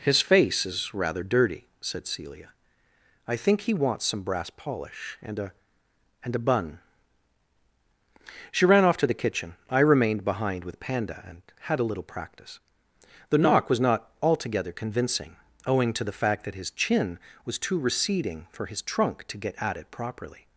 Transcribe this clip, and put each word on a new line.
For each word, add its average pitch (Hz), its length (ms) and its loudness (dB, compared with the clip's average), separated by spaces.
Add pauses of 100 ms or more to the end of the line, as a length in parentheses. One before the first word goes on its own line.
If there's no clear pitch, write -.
"His 139 180 2
face 175 460 4
is 92 300 -8
rather 90 260 -2
dirty," 101 460 0 (120)
said - 280 -10
Celia. 78 460 -12 (760)
"I 120 100 -2
think 202 240 4
he 226 120 -2
wants 135 300 0
some 101 200 -4
brass 92 260 -2
polish - 720 -10
and 107 160 -8
a 98 160 -6 (720)
and 120 120 -6
a - 40 0
bun." 110 400 0 (1700)
She - 140 4
ran 196 180 8
off 180 140 6
to 139 100 2
the 120 140 0
kitchen. 90 360 -4 (120)
I 127 120 2
remained 117 440 4
behind 98 380 -2
with 87 160 -10
Panda 110 480 -6
and 87 160 -18 (240)
had 156 120 0
a 120 80 0
little 98 160 -4
practice. - 560 -14 (680)
The 147 80 4
knock 175 340 4
was 120 120 2
not 120 320 0 (100)
altogether 113 480 0
convincing, 110 640 -4 (320)
owing 127 280 2
to 113 100 -4
the 101 120 -6
fact 104 280 0
that 95 160 -10
his 87 100 -8
chin 117 480 0 (240)
was - 140 -6
too - 220 -2
receding 123 720 -2
for 101 160 -8
his 101 160 -10
trunk - 460 -2
to 101 140 -10
get 104 160 -6
at 101 180 -4
it 78 120 -14
properly. - 560 -10 (100)